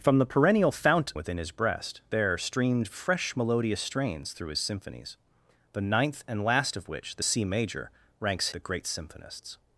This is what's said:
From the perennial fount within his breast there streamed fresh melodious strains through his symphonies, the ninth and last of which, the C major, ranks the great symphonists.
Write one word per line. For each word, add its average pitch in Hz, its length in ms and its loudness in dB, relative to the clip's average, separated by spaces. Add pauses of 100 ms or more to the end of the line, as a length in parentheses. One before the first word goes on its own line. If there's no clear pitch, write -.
From 135 160 6
the 131 80 6
perennial 170 460 6
fount 156 420 2
within 76 220 -4
his 82 160 -6
breast - 560 -4
there 101 300 2
streamed 123 500 0
fresh - 480 -2
melodious 117 460 0
strains 107 500 -4
through 85 160 -8
his 76 120 -4
symphonies, 62 580 -8 (560)
the 104 80 -2
ninth 113 440 0
and 107 160 -4
last 120 360 0
of 90 100 -10
which, - 280 -10
the 85 80 -6
C 110 220 0
major, 95 460 -4 (300)
ranks 98 340 -2
the 85 80 -10
great - 260 -6
symphonists. - 720 -12 (220)